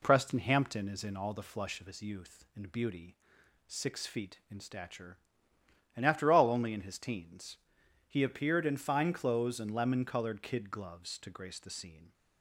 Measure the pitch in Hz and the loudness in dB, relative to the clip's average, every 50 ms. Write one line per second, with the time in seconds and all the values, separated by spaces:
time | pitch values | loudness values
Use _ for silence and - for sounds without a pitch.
0 | - - 139 131 - - - 123 - - 135 143 135 - - 107 98 98 101 95 | 10 8 8 8 8 2 -2 -2 2 4 4 4 4 2 -2 -6 -4 -4 -6 -6
1 | - 104 98 95 98 104 95 92 - - - 107 101 92 - - 92 98 92 - | -6 -6 -6 -4 -4 -4 -4 -6 -10 -8 -6 -6 -6 -4 -6 -8 -10 -12 -12 -10
2 | 107 104 104 95 87 - - - - _ _ 107 101 92 - 120 117 113 90 85 | -8 -8 -8 -8 -10 -14 -20 -20 -20 _ _ -12 -12 -6 -2 -2 -2 -2 -2 -6
3 | 82 90 - _ _ _ - - - _ _ _ _ _ - - - 131 - - | -14 -16 -20 _ _ _ -20 -20 -20 _ _ _ _ _ -10 -4 -4 -4 -4 -4
4 | - - - 117 101 92 - - _ _ 104 98 - - - 98 87 87 - - | -8 -6 -4 -6 -6 -6 -12 -20 _ _ -12 -12 -12 -10 -10 -10 -10 -10 -12 -14
5 | 90 87 92 _ _ _ _ _ _ _ _ _ _ _ _ _ _ _ _ 120 | -14 -16 -18 _ _ _ _ _ _ _ _ _ _ _ _ _ _ _ _ 2
6 | 123 151 151 156 147 147 165 170 135 117 120 123 117 113 107 104 90 98 - - | 4 4 4 6 6 8 10 10 10 8 6 2 2 0 -2 -4 -6 -8 -10 -8
7 | - - 117 95 82 82 87 95 - - - _ _ _ _ _ _ _ _ _ | -6 -6 -6 -6 -6 -12 -16 -16 -14 -16 -16 _ _ _ _ _ _ _ _ _
8 | _ _ - 143 135 127 - - 139 151 165 170 160 151 143 139 - - 139 143 | _ _ 2 2 2 2 0 -2 0 2 2 2 2 0 -2 -2 -2 0 2 4
9 | 156 175 170 - - 127 117 117 120 123 123 - 110 107 107 117 120 123 127 127 | 4 2 0 0 0 2 2 2 2 0 -2 -4 -6 -4 0 0 2 2 2 2
10 | 127 - - 123 113 113 107 98 - - 131 120 104 98 - 107 98 87 85 87 | 0 0 -2 -2 -2 -2 -4 -6 -6 -4 -4 -4 -4 -6 -8 -8 -8 -10 -12 -12
11 | 87 - - - - 98 87 - 95 90 82 - - 92 - - - 87 80 80 | -10 -12 -12 -10 -12 -14 -12 -10 -12 -10 -12 -12 -12 -12 -12 -10 -12 -14 -16 -18
12 | 82 87 _ _ _ _ _ _ | -20 -20 _ _ _ _ _ _